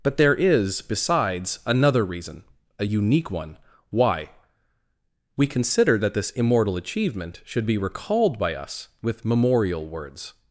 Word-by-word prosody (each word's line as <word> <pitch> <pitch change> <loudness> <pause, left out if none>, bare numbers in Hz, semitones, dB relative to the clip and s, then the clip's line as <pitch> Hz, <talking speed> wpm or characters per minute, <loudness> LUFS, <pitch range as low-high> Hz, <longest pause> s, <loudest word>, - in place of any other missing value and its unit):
But 140 0 -1
there 145 -2 +6
is, 100 - +2
besides, 90 0 -1
another 125 -1 +4
reason, 85 -2 -10 0.4
a 100 - -1
unique 105 +7 +1
one, 80 -3 -8 0.3
why 105 -10 +1 1.1
We 140 0 +3
consider 125 - +3
that 105 -1 -1
this 105 - -2
immortal 115 -5 +2
achievement 90 - -5
should 120 -3 -3
be 110 -2 +1
recalled 190 - -1
by - - -1
Us - - -10
with 115 0 -5
memorial 115 -9 +1
words. 75 -4 -11
110 Hz, 135 wpm, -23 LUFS, 90-125 Hz, 1.1 s, there